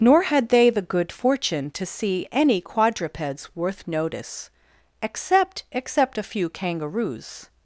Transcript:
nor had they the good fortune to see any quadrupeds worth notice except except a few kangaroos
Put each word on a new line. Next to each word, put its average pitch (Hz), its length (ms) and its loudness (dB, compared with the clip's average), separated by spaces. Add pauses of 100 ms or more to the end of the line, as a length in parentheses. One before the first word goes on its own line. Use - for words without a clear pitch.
nor 285 200 6
had 285 260 0
they 240 220 6
the 226 100 -2
good 175 300 -2
fortune 180 600 -2
to - 140 -8
see 185 460 -4
any 262 280 2
quadrupeds 170 960 -4
worth 180 320 -4
notice - 640 -6 (500)
except 370 720 0
except 262 460 0
a 208 60 -4
few 185 260 -4
kangaroos 165 1000 -6 (160)